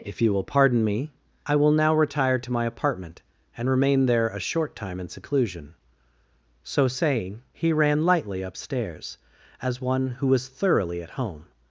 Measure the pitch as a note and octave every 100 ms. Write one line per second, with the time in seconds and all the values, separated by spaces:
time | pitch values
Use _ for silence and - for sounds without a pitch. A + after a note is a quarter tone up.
0 | - - A2+ G2 F#2 C#3 C#3 A#2+ A2 G#2
1 | D3+ _ _ _ - D3 D3 D3+ D#3 D#3
2 | D#3 D3+ C3 B2+ B2 A#2+ A#2 - D3 F#2
3 | E2+ - _ _ _ - B2 C3 C#3 C3+
4 | C3 A#2 A2+ G2 - E3 D#3 - G2+ F#2
5 | F2+ - - C#3+ A2 F2+ D2+ - _ _
6 | _ _ _ _ _ _ - - C3 C3
7 | D#3 B2+ F#2 A2 _ _ E3 D3+ D3 D3
8 | E3+ F3 G#2+ F#2+ F#2+ - - C3 G2 D#2+
9 | - - _ _ _ _ B2+ B2+ B2+ C3
10 | C3 B2 C3+ C3 C3 - G3 C3+ F2 F2
11 | E2 - A2+ D#2 D#2+ _ _